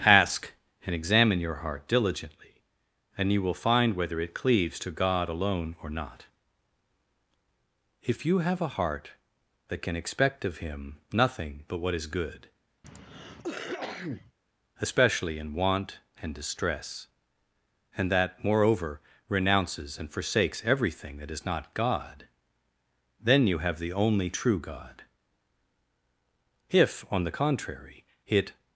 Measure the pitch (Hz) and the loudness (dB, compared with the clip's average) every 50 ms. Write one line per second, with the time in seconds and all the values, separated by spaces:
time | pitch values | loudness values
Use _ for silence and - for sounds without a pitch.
0 | - - - 98 90 85 - - - - - _ _ _ _ _ - 95 87 82 | 10 10 10 10 8 6 -2 -8 -10 -12 -18 _ _ _ _ _ -4 -4 -4 -4
1 | 80 82 104 113 117 113 95 87 85 82 78 73 82 78 73 69 71 - 120 123 | 0 4 6 6 6 6 4 2 0 -2 -4 -4 -6 -6 -6 -6 -2 2 2 4
2 | 110 95 87 - - 76 - _ - - _ _ _ _ _ _ _ _ _ _ | 4 2 0 -2 -8 -12 -16 _ -20 -20 _ _ _ _ _ _ _ _ _ _
3 | _ _ _ - 98 98 101 101 92 92 85 - - 117 120 120 120 117 101 90 | _ _ _ -2 0 2 2 2 2 0 -2 0 0 2 4 4 4 2 2 0
4 | 87 85 85 82 85 85 - - - 131 123 101 87 82 - - - 92 76 - | -2 -2 -2 -4 -4 -4 -6 -2 2 4 4 4 4 0 -4 -6 -8 -8 -2 0
5 | 95 92 92 90 87 82 82 85 95 101 98 87 82 82 82 - - 76 76 80 | 0 2 2 0 0 -2 -2 -2 0 0 0 0 -2 -4 -6 -8 -8 -6 -6 -6
6 | 76 - - - - _ _ _ _ _ _ _ _ _ _ _ _ _ _ _ | -6 -8 -12 -18 -20 _ _ _ _ _ _ _ _ _ _ _ _ _ _ _
7 | _ _ _ _ _ _ _ _ _ _ _ _ _ _ _ _ _ _ _ _ | _ _ _ _ _ _ _ _ _ _ _ _ _ _ _ _ _ _ _ _
8 | _ - 113 - - 151 185 190 156 175 185 180 175 139 - - 90 78 73 71 | _ -4 -4 -2 0 0 0 2 2 0 -2 -2 -4 -4 -2 -2 -2 -2 -2 -6
9 | - - - _ _ _ _ _ _ _ _ _ _ - 92 85 - - 85 85 | -8 -16 -20 _ _ _ _ _ _ _ _ _ _ -8 -8 -4 -4 -4 -4 -4
10 | 82 - - - 135 139 - - - 98 82 - 98 80 73 71 71 71 73 - | -4 -6 0 2 0 0 0 -2 -6 -6 -6 -6 -8 -8 -8 -8 -10 -12 -14 -16
11 | _ _ - 107 127 123 - - 82 73 73 76 78 _ 90 85 85 92 87 82 | _ _ 2 2 2 2 2 -6 -8 -8 -8 -12 -10 _ -6 -2 0 0 0 -2
12 | 78 78 82 90 82 73 - - - - _ _ _ _ _ _ - - - - | -4 -4 -4 -4 -4 -4 -6 -14 -20 -20 _ _ _ _ _ _ -20 -20 -20 -20
13 | - - - - - - - - - 349 - - - - - - - - - - | -20 -20 -20 -20 -18 -18 -18 -12 -10 -10 -10 -8 -8 -8 -8 -8 -8 -10 -10 -8
14 | 180 165 123 92 - - _ _ _ _ _ _ _ _ _ - - - - - | -8 -8 -8 -8 -10 -20 _ _ _ _ _ _ _ _ _ -8 -8 -2 4 4
15 | 127 113 - - 95 85 78 78 76 76 76 85 92 95 95 98 98 - - - | 4 4 4 -2 -4 -4 -6 -6 -8 -6 -2 0 2 2 2 0 -2 -8 -14 -20
16 | _ _ _ - - 80 73 - 71 - - - 98 87 76 69 - - - - | _ _ _ -10 -10 -8 -8 -8 -8 -10 -6 -2 -2 -2 -2 -4 -8 -14 -14 -14
17 | - _ _ _ _ _ _ _ _ _ _ _ _ _ _ _ _ _ _ - | -16 _ _ _ _ _ _ _ _ _ _ _ _ _ _ _ _ _ _ -4
18 | 95 90 95 92 92 90 - - - 101 107 107 104 110 113 98 82 76 73 - | -2 2 2 2 2 0 -4 -4 0 2 4 4 4 4 4 2 -2 -8 -8 -12
19 | _ _ _ _ _ _ 101 95 92 98 98 98 92 - - - 78 73 - - | _ _ _ _ _ _ 0 2 4 4 4 4 2 0 -6 -10 -10 -12 -10 -10
20 | 78 76 - 90 - - - 117 95 80 - - - 110 131 139 123 87 - - | -12 -8 -6 -8 -6 0 2 2 2 2 -2 -4 0 0 2 2 2 -2 -2 -6
21 | - 76 73 71 73 73 80 - - 95 87 78 73 - _ 107 113 127 113 73 | -12 -12 -12 -12 -10 -10 -10 -8 -6 -4 -6 -6 -6 -8 _ -2 -2 0 -2 -2
22 | - - - - - _ _ _ _ _ _ _ _ _ _ _ _ _ _ _ | -4 -10 -18 -20 -20 _ _ _ _ _ _ _ _ _ _ _ _ _ _ _
23 | _ _ _ _ 107 113 131 143 131 101 87 78 82 90 85 80 85 85 90 98 | _ _ _ _ 2 4 4 6 6 4 2 0 -2 -4 -4 -4 -6 -4 0 2
24 | 104 113 107 101 92 90 - - - 127 104 85 - 90 71 65 62 67 - - | 2 4 4 2 0 0 -4 0 2 2 2 2 -2 -8 -12 -12 -14 -16 -20 -20
25 | - _ _ _ _ _ _ _ _ _ _ _ _ _ _ _ _ _ _ _ | -20 _ _ _ _ _ _ _ _ _ _ _ _ _ _ _ _ _ _ _
26 | _ _ _ _ _ _ _ _ _ _ _ _ _ _ - 185 143 - - - | _ _ _ _ _ _ _ _ _ _ _ _ _ _ 6 6 6 6 2 -12
27 | - - 104 92 87 85 - - 143 151 143 - - - 69 65 - - - - | -6 -2 0 0 0 0 -2 0 0 0 0 -2 -4 -10 -10 -12 -16 -20 -20 -20
28 | _ _ _ _ _ - 110 98 95 - - _ _ _ _ | _ _ _ _ _ 2 2 2 2 2 -12 _ _ _ _